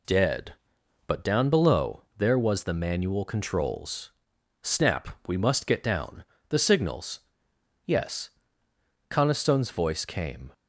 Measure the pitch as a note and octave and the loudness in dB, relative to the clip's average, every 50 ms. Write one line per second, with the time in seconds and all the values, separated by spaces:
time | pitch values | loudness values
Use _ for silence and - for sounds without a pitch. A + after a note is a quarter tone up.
0 | _ - F#2 F#2+ F#2+ E2 C2 B1 - - - _ _ _ _ _ _ _ _ _ | _ 2 2 4 4 2 0 -6 -8 -14 -20 _ _ _ _ _ _ _ _ _
1 | _ - D#2 D2 - G2 G2+ A#2 C3 C#3 D3+ D#3+ E3+ E3 A#2+ D#2+ C2+ A1 G#1 - | _ -6 -6 -2 0 0 2 2 2 4 4 4 4 4 4 4 0 -2 -6 -12
2 | _ _ _ - G2+ A2+ B2+ C3 A2+ A2 G#2 F#2+ - - F2 E2+ E2 E2+ F2 F2+ | _ _ _ -2 0 2 2 2 2 0 0 0 -2 -4 -4 -2 -2 -2 -2 -2
3 | F2+ F#2 G2 G2+ G2 - - G#2+ - - - F2 D2 B1+ G1+ - - - - - | -2 -2 -2 -4 -4 -4 -4 -4 -4 -2 -2 -2 -2 -2 -4 -6 -8 -8 -8 -8
4 | - - _ _ _ _ _ _ _ _ _ _ - - - - D#3 B2 D2 - | -10 -16 _ _ _ _ _ _ _ _ _ _ -4 -2 0 2 2 2 2 0
5 | - - - _ _ - F2+ F#2 G2+ B2 C#3 - - - A#2+ - - A#2 G2+ D#2+ | -6 -12 -18 _ _ -4 -2 2 2 2 2 0 0 0 -2 0 0 -2 -2 -2
6 | A#1+ - - - - _ _ _ _ _ - D3+ - - G#3 E3 G#2+ D#2 A#1+ A#1 | -4 -8 -12 -18 -20 _ _ _ _ _ 0 0 4 4 4 4 2 -4 -4 -6
7 | - - - - _ _ _ _ _ _ _ _ _ _ _ _ _ - E3 - | -8 -10 -12 -12 _ _ _ _ _ _ _ _ _ _ _ _ _ -2 0 0
8 | - - - - - - _ _ _ _ _ _ _ _ _ _ _ _ _ _ | 0 -4 -8 -10 -10 -12 _ _ _ _ _ _ _ _ _ _ _ _ _ _
9 | _ _ - D3+ C#3+ D3 C#3+ - - - C#3 C3+ B2 - - - E2+ D#2+ D#2+ - | _ _ 2 2 2 4 2 2 2 2 4 2 2 -2 -2 0 0 0 0 -2
10 | - - - F#2+ E2+ D2 A#1+ A#1+ B1+ C2+ - _ _ | -6 -6 -6 -6 -6 -6 -8 -12 -16 -18 -20 _ _